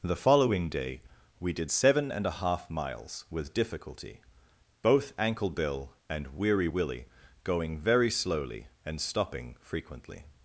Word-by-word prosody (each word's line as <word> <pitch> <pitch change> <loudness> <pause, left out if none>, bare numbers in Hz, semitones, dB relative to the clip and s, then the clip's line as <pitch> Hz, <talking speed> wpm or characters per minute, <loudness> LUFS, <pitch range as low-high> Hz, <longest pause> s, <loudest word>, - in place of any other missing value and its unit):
The 90 -1 0
following 125 -8 +5
day 65 -4 -5 0.4
we 90 0 -2
did 80 -3 -4
seven 140 - +5
and 105 -6 -4
a - - +1
half 90 -3 -2
miles 75 -4 -6
with - - -6
difficulty, - - -5 0.6
both 140 0 +5
Ankle 110 -3 0
Bill 70 -2 -3 0.2
and 75 -3 -7
Weary 100 -3 +3
Willie 60 -6 -2 0.4
going 80 -3 -2
very 120 +8 +5
slowly 80 - -2 0.2
and 75 0 -7
stopping - - -3
frequently. - - -10
90 Hz, 140 wpm, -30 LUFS, 75-110 Hz, 0.6 s, following